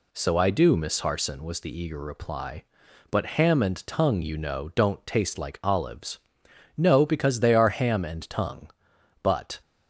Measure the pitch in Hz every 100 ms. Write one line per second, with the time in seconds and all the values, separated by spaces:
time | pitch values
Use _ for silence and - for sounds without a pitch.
0 | _ - - 85 95 107 170 98 78 -
1 | 82 76 - 69 80 87 - 69 85 73
2 | 73 73 - 71 - 104 _ _ _ -
3 | _ 101 - - 165 156 98 92 - -
4 | 156 98 78 78 76 69 76 - 104 -
5 | - 117 95 - 73 - 98 95 62 58
6 | - - _ _ _ - _ - 175 139
7 | 151 151 139 120 117 113 110 - 123 107
8 | 87 82 - - 92 65 76 _ _ _
9 | _ _ 95 76 - - _ _